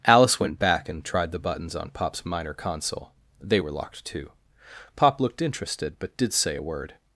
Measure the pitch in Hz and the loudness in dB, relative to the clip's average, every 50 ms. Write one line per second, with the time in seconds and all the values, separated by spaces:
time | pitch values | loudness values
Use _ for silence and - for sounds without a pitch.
0 | - - 117 123 127 123 - - 101 85 76 - 101 92 85 78 - - 87 80 | 10 10 10 10 10 6 4 0 -2 -4 -2 0 2 2 2 2 -2 -8 -10 -8
1 | 78 - - 90 85 80 82 82 - 90 82 76 85 82 - 82 78 - _ - | -8 -4 -2 -2 -2 -2 -6 -6 -4 -6 -6 -6 -8 -8 -8 -8 -8 -10 _ -4
2 | 95 82 - - - 85 90 85 80 78 76 - - 95 80 78 - - - - | -4 -4 -4 -6 -8 -6 -6 -6 -6 -8 -10 -6 -6 -6 -6 -4 -6 -6 -6 -8
3 | 71 - _ _ _ _ _ _ - 98 107 101 82 73 71 73 - - - - | -12 -14 _ _ _ _ _ _ -2 2 2 2 2 -2 -6 -6 -8 -10 -12 -16
4 | _ - - 78 71 - _ _ _ _ _ _ - - - - - - _ - | _ -10 -10 -10 -10 -10 _ _ _ _ _ _ -20 -20 -20 -20 -20 -20 _ 4
5 | 151 139 135 - 135 120 - - 165 156 - - - - - - 78 73 - _ | 4 4 4 4 -2 -2 0 -2 -4 -4 -4 -6 -8 -8 -6 -6 -6 -6 -6 _
6 | - - _ - 127 113 - - - - 73 71 73 80 78 71 67 - - _ | -10 -10 _ -2 -2 0 0 0 -2 -2 -4 -6 -6 -6 -6 -8 -8 -10 -14 _
7 | _ _ _ | _ _ _